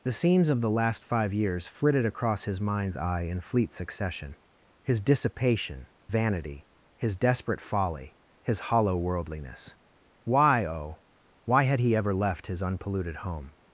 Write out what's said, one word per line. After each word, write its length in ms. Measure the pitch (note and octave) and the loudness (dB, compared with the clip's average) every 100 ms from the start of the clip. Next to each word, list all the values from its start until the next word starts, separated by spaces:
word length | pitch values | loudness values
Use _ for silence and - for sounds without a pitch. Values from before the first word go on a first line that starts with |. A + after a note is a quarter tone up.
The 80 | B2+ | 0
scenes 380 | A#2+ F3 F#3 D#3+ | 2 4 6 4
of 120 | B2+ | 4
the 100 | A2+ | 2
last 320 | A2 A2+ A2 | 2 2 -2
five 280 | - A#2 G#2+ | -2 0 2
years 360 | G#2 G#2 F2+ - | 2 0 0 -4
flitted 400 | - D3 C#3 A2+ | 0 2 4 0
across 380 | - A#2 G#2 | 0 -2 0
his 140 | - F#2+ | -2 -2
mind's 380 | G#2 G#2 G2 E2+ | -2 0 -2 -2
eye 240 | E2+ F2 | -2 -2
in 180 | E2+ F2+ | -2 -6
fleet 320 | - B2 A2+ | -2 -2 0
succession; 640 | - F2 - G2 - C#2+ C#2+ _ _ _ _ | -4 -6 -4 -4 -6 -12 -16 _ _ _ _
his 180 | - A#2 | -2 0
dissipation, 880 | G#2+ C#3+ A2+ - B2+ A#2 - C2 C2 _ - | 2 2 2 0 0 0 -2 -10 -14 _ -4
vanity, 640 | A2 A2+ F#2 D2 C#2+ _ _ _ _ | 0 0 -2 -4 -12 _ _ _ _
his 200 | A#2 F#2 | -4 2
desperate 440 | B2 B2+ - F#2 | 2 2 -2 -6
folly, 560 | - G#2 F#2 D2+ C2+ _ _ _ | -2 0 0 -4 -12 _ _ _
his 200 | - G#2 - | -2 -2 2
hollow 260 | A#2 G#2 F2+ | 2 2 0
worldliness. 760 | F2 F2+ D#2+ D#2 C2+ - - - _ _ _ _ | 0 -2 -4 -10 -10 -12 -12 -14 _ _ _ _
Why, 420 | - C3 D3+ B2 | 0 4 4 4
oh! 340 | F2 D#2+ D2+ D#2+ _ _ _ _ | 0 -4 -8 -12 _ _ _ _
why 200 | - B2+ | 2 2
had 160 | C3+ C3+ | 4 2
he 160 | A#2+ G#2+ | 4 2
ever 180 | G2+ | 2
left 320 | F#2+ G2+ E2+ - | 0 0 -2 -6
his 160 | F2 | -4
unpolluted 540 | F#2 F#2 G2+ G2 E2+ D2+ | -2 -4 -2 -2 -4 -6
home? 380 | F#2 D#2+ C#2 _ _ | -8 -8 -10 _ _